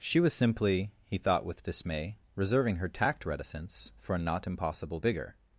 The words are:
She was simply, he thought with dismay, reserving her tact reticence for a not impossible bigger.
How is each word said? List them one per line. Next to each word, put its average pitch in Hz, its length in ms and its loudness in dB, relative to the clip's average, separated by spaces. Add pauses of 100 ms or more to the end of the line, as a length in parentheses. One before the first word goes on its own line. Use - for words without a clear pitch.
She - 160 2
was 170 140 6
simply, 101 600 2 (120)
he 98 140 -4
thought 92 260 2
with 90 180 -8
dismay, 82 580 -4 (160)
reserving 107 400 2
her 90 120 -2
tact - 380 0
reticence 78 720 -6
for - 180 -4
a 87 40 0
not 85 260 0
impossible 82 540 -4
bigger. 85 400 -2 (220)